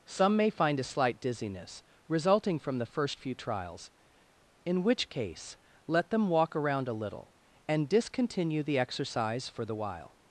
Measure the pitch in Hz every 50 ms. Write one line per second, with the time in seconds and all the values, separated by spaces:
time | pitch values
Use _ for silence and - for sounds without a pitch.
0 | _ - - - 190 196 214 214 214 214 - - 170 151 147 131 127 - - 156
1 | 131 123 113 - - 127 123 - 113 104 95 90 85 - - - _ _ _ _
2 | _ - 156 160 147 190 196 214 - 208 175 147 - 147 131 123 117 - - 160
3 | 147 139 - - - 135 123 - - 123 110 98 90 87 85 - - - _ _
4 | _ _ _ _ _ _ _ _ _ _ _ _ _ 170 180 185 180 226 247 -
5 | - _ - 143 113 90 78 - - - - _ _ _ - - _ - 160 170
6 | 170 _ 220 220 220 185 170 160 160 160 - 156 147 147 139 139 131 123 113 110
7 | 107 101 92 - - - _ _ _ _ _ _ _ - 156 156 151 131 190 226
8 | 226 - - - 247 226 - 196 170 165 156 151 147 156 147 127 123 - - -
9 | 143 - - 127 113 110 113 131 - - - - 117 107 113 107 107 101 90 82
10 | 69 - - _ _ _